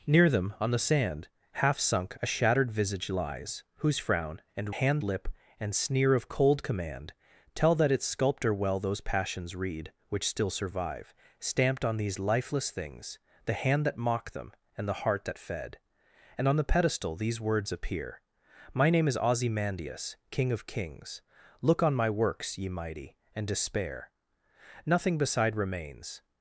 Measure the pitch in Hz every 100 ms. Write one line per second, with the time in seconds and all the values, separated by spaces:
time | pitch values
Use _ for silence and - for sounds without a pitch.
0 | - 156 175 117 92 - 113 120 - 151
1 | 104 76 - _ _ - 139 147 - 98
2 | 90 - - - 113 127 127 107 101 98
3 | - 92 78 65 71 - _ _ 151 -
4 | - 87 78 80 _ - 107 - 131 147
5 | 101 95 - - _ _ 104 - - 135
6 | 135 131 - - 139 143 - 104 80 64
7 | 78 - _ - _ - 160 160 147 135
8 | - - 135 - 120 101 98 95 98 101
9 | - - 92 - 87 90 95 80 80 _
10 | _ 104 - - 101 - 95 90 85 65
11 | - _ _ _ - - 131 131 120 110
12 | 104 90 98 117 - 143 - - 76 62
13 | - - _ _ - 107 131 143 151 143
14 | 120 117 - - 58 _ _ - 104 95
15 | 117 101 - - - 82 60 - _ _
16 | _ _ - - 135 151 147 175 175 -
17 | 87 82 110 113 110 110 101 87 - 87
18 | 64 - _ _ _ - - - 147 170
19 | 156 120 113 123 120 107 104 92 71 64
20 | - - _ - 127 113 - 123 85 69
21 | - - _ _ - _ 135 165 160 131
22 | 113 104 110 - - - 95 90 82 78
23 | 67 _ _ - 104 101 - 107 85 64
24 | - _ _ _ _ _ - - - 175
25 | 190 160 139 - 113 107 95 92 76 58
26 | - - _ _